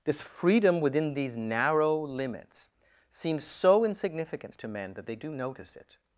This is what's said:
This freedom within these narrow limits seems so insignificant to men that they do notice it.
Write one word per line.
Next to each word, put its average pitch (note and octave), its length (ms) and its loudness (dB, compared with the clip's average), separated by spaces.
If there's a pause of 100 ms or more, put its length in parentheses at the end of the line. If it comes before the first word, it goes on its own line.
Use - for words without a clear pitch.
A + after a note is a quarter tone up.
This D3 180 0
freedom F#3 600 4
within D3 320 2
these C3+ 240 -4
narrow C#3 580 2
limits C3+ 760 -6 (380)
seems D#3+ 340 -4
so G3+ 420 4
insignificant D#3+ 680 -6
to - 140 -12
men G2+ 280 -6
that F#2+ 100 -12
they A2+ 100 -6
do D3+ 160 -10
notice C3 440 -8
it. - 220 -20 (200)